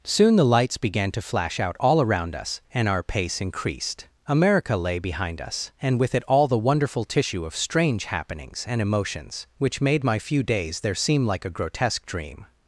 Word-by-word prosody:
Soon 220 +2 +6
the 180 -8 +7
lights 120 0 +4
began 100 -4 -1
to - - -5
flash - - -3
out - - -2
all 160 +1 +5
around 90 - 0
us, - - -6
and 120 -4 +1
our 95 -3 +1
pace 90 -1 -3
increased. 95 -4 -5 0.2
America 175 - +4
lay 90 0 -2
behind 90 -3 -5
us, - - -5
and 130 -2 +1
with 130 -2 +1
it 125 - +1
all 140 +3 +5
the 125 -3 +2
wonderful 135 +1 +1
tissue 105 - -1
of 80 - -10
strange 150 - +1
happenings - - -7
and 120 -2 -1
emotions, 105 -1 -3
which 135 -1 -1
made 140 +1 +3
my 110 -5 +2
few 145 +3 -1
days 95 -9 -2
there 105 -4 -2
seem 145 -4 +2
like 95 -5 -2
a - - -4
grotesque 85 - -2
dream. - - -9
115 Hz, 195 wpm, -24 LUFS, 95-140 Hz, 0.2 s, the